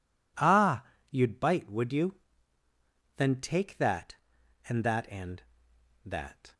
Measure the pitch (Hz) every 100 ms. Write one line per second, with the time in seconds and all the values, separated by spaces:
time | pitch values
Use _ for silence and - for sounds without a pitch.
0 | _ _ _ - 151 202 202 123 - _
1 | _ 131 123 98 143 175 107 104 123 139
2 | 180 - _ _ _ _ _ _ _ _
3 | _ - 135 131 - 165 196 - 127 87
4 | - - _ _ _ _ - 117 113 113
5 | - 98 90 90 - _ _ _ _ _
6 | - 90 69 - -